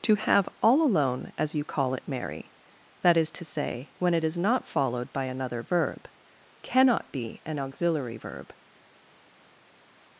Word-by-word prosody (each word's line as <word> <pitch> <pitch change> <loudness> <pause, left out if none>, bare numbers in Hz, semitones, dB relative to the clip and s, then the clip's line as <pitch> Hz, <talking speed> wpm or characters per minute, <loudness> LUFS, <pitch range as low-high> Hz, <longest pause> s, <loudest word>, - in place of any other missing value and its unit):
To 215 - +6
have 200 -2 +3
all 255 +8 +6
alone, 150 - +1
as 155 - 0
you 150 -2 -1
call 135 -3 -1
it, 130 - -4
Mary, 130 -4 -6 0.5
that 175 -1 +6
is 160 -1 +2
to 175 - -7
say, 140 -3 -4
when 180 -1 +2
it 165 -1 +1
is 160 +2 -1
not 215 +9 +1
followed 125 -3 -1
by 135 -1 -2
another 130 -2 -4
verb, 175 +7 -1 0.5
cannot 260 -2 +3
be 120 -5 -6
an 155 -2 -4
auxiliary 135 -3 -2
verb." - - -10
155 Hz, 155 wpm, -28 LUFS, 130-180 Hz, 0.5 s, To